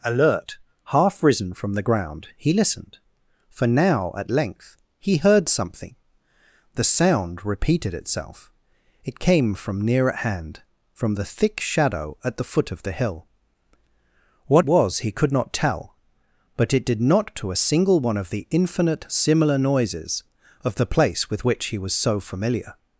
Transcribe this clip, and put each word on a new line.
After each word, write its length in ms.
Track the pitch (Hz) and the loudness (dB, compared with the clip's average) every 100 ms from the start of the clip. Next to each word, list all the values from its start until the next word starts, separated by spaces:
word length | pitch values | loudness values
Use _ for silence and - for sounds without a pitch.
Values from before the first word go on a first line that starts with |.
Alert, 540 | 120 123 151 92 - - - _ | -2 2 2 2 -6 -20 -20 _
half 360 | - 139 190 - | 0 2 2 4
risen 320 | 156 117 92 | 2 2 -2
from 200 | - 101 | -6 -4
the 100 | 101 | -2
ground, 460 | 98 110 82 78 - | 0 0 -2 -10 -16
he 180 | _ 143 | _ 0
listened; 440 | 190 214 - - - _ _ _ _ _ | 2 2 0 -8 -20 _ _ _ _ _
for 180 | - 120 | -2 2
now, 440 | 123 190 131 90 - | 4 4 2 -2 -6
at 140 | 101 | -2
length, 440 | 131 117 - - _ _ _ | -2 -2 -8 -20 _ _ _
he 200 | - 175 | 0 2
heard 300 | 196 208 165 | 6 4 4
something. 480 | - 90 - - - _ _ _ _ _ _ _ | 0 -2 -8 -18 -18 _ _ _ _ _ _ _
The 100 | - | -2
sound 640 | 131 - 180 135 87 87 | 2 4 4 2 -2 -6
repeated 480 | 104 101 - 165 98 | -6 -2 2 0 0
itself. 580 | 85 - - - - - _ _ _ _ _ | -6 -4 -4 -6 -18 -20 _ _ _ _ _
It 160 | - - | -12 -2
came 340 | - 180 117 | 2 4 2
from 280 | 95 - 98 | -2 -6 -4
near 280 | 107 127 127 | 0 2 0
at 80 | - | -2
hand, 460 | 120 92 80 - _ _ _ | -4 -4 -8 -16 _ _ _
from 240 | - 113 | -4 -2
the 100 | 101 | -2
thick 340 | 98 - 214 - | -6 0 -2 0
shadow 580 | - - 143 85 76 76 | -4 0 0 -2 -8 -6
at 140 | 127 - | -8 -4
the 60 | |
foot 280 | 127 - - | -2 -2 -2
of 100 | 85 | -6
the 100 | 98 | -8
hill. 360 | 87 120 80 _ _ _ _ _ _ _ _ _ _ _ _ - | -4 -4 -4 _ _ _ _ _ _ _ _ _ _ _ _ 2
What 180 | 147 | 2
was, 340 | 139 170 104 - | 4 2 2 0
he 200 | 110 - | -4 -2
could 120 | 147 | 0
not 220 | 135 - | 0 -2
tell, 420 | - 147 85 - _ _ _ _ _ _ | -2 -2 -2 -10 _ _ _ _ _ _
but 180 | - 117 | -4 0
it 120 | 135 | 0
did 160 | - 110 | 0 0
not 340 | 123 196 - | 2 2 0
to 180 | - 98 | -8 -6
a 100 | 92 | 0
single 380 | - 151 190 175 | 2 2 2 2
one 180 | 123 101 | 2 -4
of 120 | 95 | -4
the 180 | 104 - | -8 -2
infinite 560 | 165 180 - 170 156 - | 0 0 0 -2 -2 -4
similar 520 | - - 156 151 139 | 0 2 4 4 2
noises 640 | 135 139 107 87 82 - _ _ _ _ | 2 0 0 -4 -8 -10 _ _ _ _
of 100 | 123 | -6
the 180 | - - | -2 0
place 380 | - 127 80 - | 2 2 0 -4
with 140 | 104 | -2
which 220 | 123 117 - | -2 -2 -4
he 120 | 104 | -6
was 160 | 95 | -2
so 260 | - 127 104 | 0 0 -2
familiar. 560 | - 92 110 113 - - _ | -6 -6 -4 -4 -6 -20 _